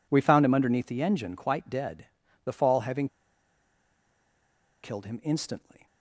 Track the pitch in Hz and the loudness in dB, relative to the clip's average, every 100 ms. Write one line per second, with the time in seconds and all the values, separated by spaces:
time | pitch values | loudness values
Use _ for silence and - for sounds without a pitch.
0 | _ 139 135 147 139 135 131 123 - 120 | _ 2 6 6 6 2 2 -2 -4 -4
1 | 165 190 95 92 - 139 - 127 131 80 | -2 -2 -4 -8 -6 -6 -6 -8 -8 -12
2 | - _ _ _ - - 139 127 113 131 | -20 _ _ _ -12 0 2 2 0 -4
3 | 139 _ _ _ _ _ _ _ _ _ | -6 _ _ _ _ _ _ _ _ _
4 | _ _ _ _ _ _ _ _ - 104 | _ _ _ _ _ _ _ _ -12 -10
5 | 101 117 151 156 - - _ _ _ _ | -10 -8 -4 -4 -4 -12 _ _ _ _